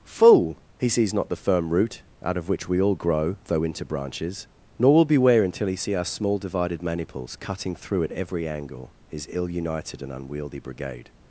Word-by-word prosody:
Fool! 460 -1 +7 0.2
he 125 - +1
sees 115 -3 +2
not - - -1
the - - -2
firm 90 -4 0
root, 95 +7 0 0.2
out 90 +1 -2
of 85 +1 -6
which 95 - -2
we 90 +1 +1
all 100 0 +3
grow, 85 +2 0
though 80 -2 0
into 80 -1 -4
branches: 70 +7 -6 0.3
nor 130 +4 +7
will 165 +1 +8
beware 130 -7 +6
until 95 +2 -2
he 95 - -1
see 100 +2 -3
our 90 -2 -1
small 100 +1 -1
divided 90 -3 -3
maniples 85 -7 -6
cutting 95 -2 -6
through - - -2
at - - -4
every 90 -2 -4
angle 70 -4 -9
his 75 -1 -9
ill 90 0 -3
united 85 -4 -5
and 70 0 -8
unwieldy 70 +2 -8
brigade. 65 -2 -10
85 Hz, 195 wpm, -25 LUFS, 75-100 Hz, 0.3 s, will